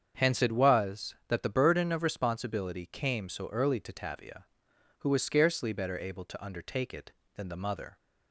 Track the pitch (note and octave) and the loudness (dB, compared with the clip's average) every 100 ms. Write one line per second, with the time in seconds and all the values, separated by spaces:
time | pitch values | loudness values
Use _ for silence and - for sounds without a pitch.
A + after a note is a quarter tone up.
0 | _ - C3 B2 A#2+ A#2 C#3 A#2+ G2+ G2 | _ 2 2 4 2 6 6 6 2 -6
1 | - - _ A#2 A2 B2+ D3+ E3+ F3 D#3+ | -12 -16 _ -2 0 4 6 4 2 0
2 | D#3+ - B2 A2+ A#2 G#2+ F#2 F2+ F2 - | -2 0 0 0 -4 -4 -4 -6 -10 -4
3 | C#3 A#2+ F#2 - F2+ G#2+ C#3 A#2+ - - | -2 -2 -6 -8 -4 0 0 0 -4 -8
4 | F2 C#2+ - - _ _ _ _ _ _ | -8 -8 -12 -16 _ _ _ _ _ _
5 | C#3+ C3+ - D3 E3 - A2+ G2+ F#2 F2+ | 2 2 4 4 4 2 -4 -2 -2 -2
6 | F#2+ F#2 F2+ - G2+ F#2 - C3 B2 D2+ | -6 -8 -10 -10 -8 -8 -6 -4 -4 -8
7 | - _ _ - F#2+ F2 G2+ G2 - - | -14 _ _ -10 -8 -4 -4 -4 -8 -14
8 | _ _ _ | _ _ _